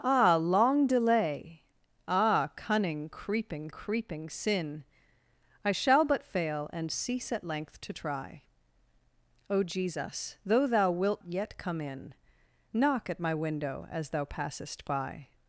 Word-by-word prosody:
Ah 250 -10 +7
long 220 - +5
delay! 225 - +2 0.5
ah 190 +5 +4
cunning, 175 -9 -1
creeping 175 -4 -5
creeping 175 -3 -5
sin! 160 -4 -2 0.8
I 205 - +3
shall 265 - +6
but 285 -3 +1
fail 150 -5 -3
and 160 -1 -4
cease 250 0 -2
at 220 -6 -3
length 155 -2 -6
to - - -8
try: 140 -4 -7 1.1
O 195 0 +3
Jesus, 180 -1 -4
though 240 +8 +5
thou 205 -7 +4
wilt 195 +4 0
yet 190 +5 -5
come 170 -4 -4
in, 135 -1 -9 0.6
Knock 255 -3 +2
at 175 - -5
my 165 -1 0
window 155 -3 -4
as 160 -4 -5
thou 150 -3 -1
passest 145 0 -7
by. 140 -1 -4
175 Hz, 130 wpm, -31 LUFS, 155-220 Hz, 1.1 s, Ah